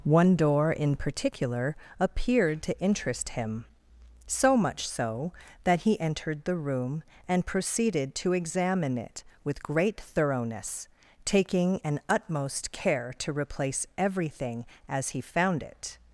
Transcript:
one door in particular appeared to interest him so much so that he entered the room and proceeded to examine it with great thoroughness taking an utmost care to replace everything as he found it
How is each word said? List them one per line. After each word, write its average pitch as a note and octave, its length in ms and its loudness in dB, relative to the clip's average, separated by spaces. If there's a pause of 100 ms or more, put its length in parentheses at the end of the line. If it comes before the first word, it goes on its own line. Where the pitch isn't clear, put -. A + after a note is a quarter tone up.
one F3 320 6
door D3+ 360 4
in C#3+ 240 0
particular C3+ 800 -2 (240)
appeared F#3 640 2
to - 160 -4
interest F3+ 500 -2
him A2+ 360 -4 (600)
so C4+ 320 4
much F3 300 0
so A#2+ 440 -4 (320)
that F3 180 4
he A3 180 4
entered D#3 460 -4
the F3+ 100 0
room C#3 480 -4 (240)
and F3+ 180 2
proceeded F3+ 720 0
to F3+ 180 0
examine F3+ 640 0
it - 260 -10 (200)
with D3 200 -4
great E3+ 380 0
thoroughness B2 880 -2 (380)
taking F#3 580 2
an D3 240 -2
utmost D3+ 640 -2
care B2+ 480 -2
to - 140 -4
replace C#3 540 -4 (100)
everything D#3 680 -2 (220)
as C#3 220 -4
he C3 140 -4
found E3+ 420 0
it - 340 -14 (160)